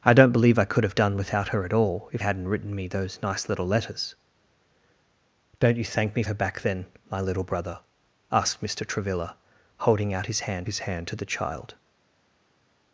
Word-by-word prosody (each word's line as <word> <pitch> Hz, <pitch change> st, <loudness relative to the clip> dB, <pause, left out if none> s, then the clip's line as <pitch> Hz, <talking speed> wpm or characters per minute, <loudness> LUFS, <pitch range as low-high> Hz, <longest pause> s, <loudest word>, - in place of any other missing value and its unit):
"I 120 Hz, -, +9 dB
don't 130 Hz, 0 st, +11 dB
believe 120 Hz, 0 st, +6 dB
I 110 Hz, -, +6 dB
could 120 Hz, +4 st, +2 dB
have 100 Hz, -2 st, -1 dB
done 100 Hz, -3 st, +4 dB
without 100 Hz, +1 st, -1 dB
her 105 Hz, -4 st, 0 dB
at 90 Hz, -, -4 dB
all 105 Hz, -6 st, +2 dB
if -, -, -4 dB
hadn't 95 Hz, -3 st, -2 dB
written 105 Hz, 0 st, -3 dB
me 95 Hz, -2 st, -5 dB
those 95 Hz, 0 st, -5 dB
nice 95 Hz, -3 st, -2 dB
little 95 Hz, -4 st, -2 dB
letters." 110 Hz, +3 st, -1 dB, 1.4 s
"Don't 120 Hz, 0 st, +5 dB
you 115 Hz, -, -2 dB
thank 110 Hz, -2 st, -1 dB
me 120 Hz, -, +2 dB
her 105 Hz, 0 st, -3 dB
back 95 Hz, -1 st, -2 dB
then, 95 Hz, -1 st, -2 dB, 0.2 s
my 95 Hz, -, -3 dB
little 95 Hz, -1 st, -2 dB
brother?" 90 Hz, -1 st, -5 dB, 0.5 s
asked -, -, +2 dB
Mister -, -, -3 dB
Travilla, 95 Hz, -5 st, -4 dB, 0.4 s
holding 105 Hz, -3 st, +2 dB
out 95 Hz, -, -3 dB
his 115 Hz, +1 st, 0 dB
hand 95 Hz, -1 st, -5 dB
his 105 Hz, -2 st, -3 dB
hand 85 Hz, -3 st, -5 dB
to -, -, -5 dB
the -, -, -7 dB
child. -, -, -5 dB
100 Hz, 190 wpm, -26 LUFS, 95-110 Hz, 1.4 s, don't